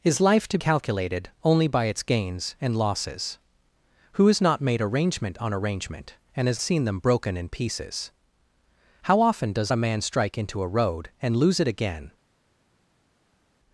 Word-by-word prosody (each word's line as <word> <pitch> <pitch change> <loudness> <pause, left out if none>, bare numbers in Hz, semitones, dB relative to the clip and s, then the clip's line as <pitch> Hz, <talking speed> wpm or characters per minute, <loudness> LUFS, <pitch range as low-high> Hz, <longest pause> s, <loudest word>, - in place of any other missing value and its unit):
Is 170 -4 +3
life 200 +3 +5
to 195 - 0
calculated 100 - -1
only 160 0 +5
by 125 -5 +1
its 105 -2 -2
gains 90 -7 -2
and 125 -4 -1
losses? 105 -3 -2 0.8
"Who 200 0 +6
has 210 0 +6
not 165 -5 +4
made 120 -4 0
arrangement 125 - -1
on 115 -3 -3
arrangement, 100 -1 -6 0.2
and 125 -1 0
has 120 -2 -1
seen 160 -8 +1
them 100 -4 -2
broken 120 -4 +1
in 85 0 -7
pieces? 115 -3 -6 0.9
How 190 +4 +5
often 230 - +2
does 105 +3 -1
a - - +2
man 115 -2 -1
strike 100 - -1
into 105 -2 -5
a 95 - -2
road 90 -5 -1
and 120 -3 0
lose 175 +7 +4
it 170 - +3
again 95 -10 -4
115 Hz, 160 wpm, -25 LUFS, 100-160 Hz, 0.9 s, Who